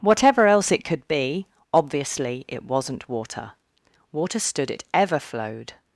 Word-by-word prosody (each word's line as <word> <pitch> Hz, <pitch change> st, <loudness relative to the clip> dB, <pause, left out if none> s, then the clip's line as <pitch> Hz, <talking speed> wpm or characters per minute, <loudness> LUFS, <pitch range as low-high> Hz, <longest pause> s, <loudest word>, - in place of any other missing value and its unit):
Whatever 220 Hz, +2 st, +6 dB
else 205 Hz, -1 st, +5 dB
it -, -, +2 dB
could 165 Hz, -6 st, -4 dB
be, 150 Hz, +5 st, -1 dB, 0.3 s
obviously 140 Hz, -4 st, 0 dB
it -, -, -10 dB
wasn't 130 Hz, 0 st, -4 dB
water; 115 Hz, -3 st, -8 dB, 0.6 s
water 175 Hz, +9 st, -3 dB
stood, 145 Hz, -9 st, -1 dB
it -, -, -9 dB
ever 185 Hz, -6 st, +3 dB
flowed. 115 Hz, -3 st, -9 dB
150 Hz, 140 wpm, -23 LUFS, 130-195 Hz, 0.6 s, Whatever